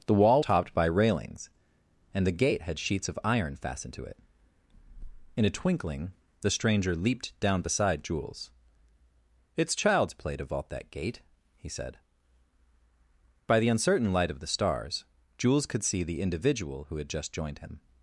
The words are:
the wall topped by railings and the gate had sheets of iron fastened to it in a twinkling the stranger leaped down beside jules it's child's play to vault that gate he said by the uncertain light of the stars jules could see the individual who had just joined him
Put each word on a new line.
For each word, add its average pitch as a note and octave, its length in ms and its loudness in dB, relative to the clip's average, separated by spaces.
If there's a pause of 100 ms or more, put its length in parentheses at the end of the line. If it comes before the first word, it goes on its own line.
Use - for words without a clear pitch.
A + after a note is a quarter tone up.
the G#2+ 60 4
wall A2 300 8
topped F#2 340 2
by E2+ 120 4
railings F2 640 0 (640)
and F#2+ 120 2
the F2 120 2
gate C#3 240 2
had E2+ 160 -6
sheets - 300 -4
of F2 160 -8
iron G#2 320 0
fastened - 380 -8
to - 100 -10
it - 140 -14 (1160)
in A2+ 80 4
a G2 60 4
twinkling F2+ 600 -2 (280)
the G2+ 100 2
stranger G2 460 2
leaped G#2 440 -2
down F#2+ 220 2
beside F#2 420 0
jules - 460 -6 (1080)
it's E3 180 0
child's F3+ 380 2
play C#2+ 240 -6
to C#2 80 -6
vault C2+ 240 -6
that - 200 -10
gate F2 320 -6 (340)
he - 120 -14
said C2 300 -10 (1500)
by A2+ 140 6
the A#2 80 4
uncertain A#2 440 2
light F2 180 2
of C#2 100 -8
the - 60 -10
stars C#2 580 -2 (320)
jules C#3 300 2
could - 180 -4
see F#2 180 -2
the E2 200 -2
individual E2+ 600 -2
who D#2 120 -10
had D2 140 -6
just D#2 240 -6
joined D2+ 240 -6
him - 240 -16 (220)